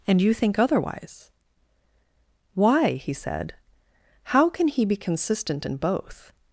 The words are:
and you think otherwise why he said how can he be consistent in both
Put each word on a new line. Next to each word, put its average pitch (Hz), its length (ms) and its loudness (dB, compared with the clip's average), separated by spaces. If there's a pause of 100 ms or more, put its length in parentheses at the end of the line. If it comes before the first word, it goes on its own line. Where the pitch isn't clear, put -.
and 185 140 4
you 214 120 4
think 214 240 0
otherwise - 720 -2 (1200)
why 233 400 2
he 139 200 -6
said - 400 -6 (720)
how 302 240 4
can 339 180 0
he 254 180 0
be 202 120 0
consistent 165 720 -4
in 139 120 -4
both - 540 -6 (220)